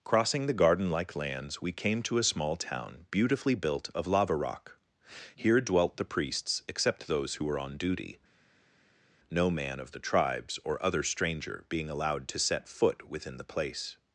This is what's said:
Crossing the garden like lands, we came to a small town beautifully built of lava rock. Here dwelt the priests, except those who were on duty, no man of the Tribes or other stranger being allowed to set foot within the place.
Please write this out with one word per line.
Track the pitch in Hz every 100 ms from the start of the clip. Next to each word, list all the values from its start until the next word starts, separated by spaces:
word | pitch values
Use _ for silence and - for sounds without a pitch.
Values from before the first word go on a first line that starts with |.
Crossing | - 113 113 143 139
the |
garden | 120 82 87 95
like | 82 92
lands, | 73 73 65 71 -
we | 90
came | 85 104 110
to | 113 120
a |
small | 113 - 76 82
town | - 64 - - -
beautifully | 95 120 135 139
built | 117 78 71 -
of | - 85
lava | 95 95
rock. | 78 65 - - - _ _ - - - -
Here | 110 123
dwelt | 117 90 87 -
the |
priests, | - - 71 - - - -
except | - 123 - -
those | 76 69 -
who |
were | 73 71
on | 69 71
duty, | 90 90 50 - _ _ _ _ _ _ _ _ _ _ _
no | 82 90
man | 80 69 65
of | 65
the | -
Tribes | - 95 71 62 60 -
or | - 76
other | 95 85
stranger | - - 87 78 - - -
being | 82 78
allowed | 73 76 71 67
to | -
set | - 76 -
foot | - 110 - -
within | 76 - 64
the |
place. | 65 - 73 - - - _